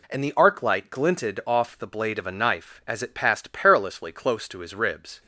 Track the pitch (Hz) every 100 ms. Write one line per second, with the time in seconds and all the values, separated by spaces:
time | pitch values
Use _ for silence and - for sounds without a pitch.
0 | _ 135 143 147 190 196 120 98 - 123
1 | 156 180 113 95 - 120 117 - 104 107
2 | 110 104 92 95 117 87 - - - 117
3 | 120 - 123 104 - - 196 160 98 -
4 | 85 - 131 110 - 92 85 98 110 78
5 | - -